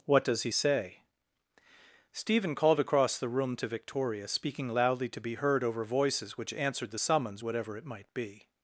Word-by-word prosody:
"What 140 -2 +6
does 115 -2 +1
he 120 - -2
say?" 145 +5 +1 1.1
Stephen 215 -10 0
called 155 -1 +5
across 140 -2 +3
the 125 - -3
room 125 0 -1
to - - -3
Victoria, 115 -2 -4
speaking 140 -3 -2
loudly 125 +2 +2
to - - -9
be 115 -1 -6
heard 140 -1 +2
over 115 -1 -1
voices 130 -3 0
which 115 - -6
answered 140 -7 -2
the 110 - -8
summons, 115 -5 +1
whatever 115 -2 -4
it 110 - -12
might 100 -3 -13
be. 105 -4 -8
125 Hz, 180 wpm, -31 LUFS, 115-140 Hz, 1.1 s, What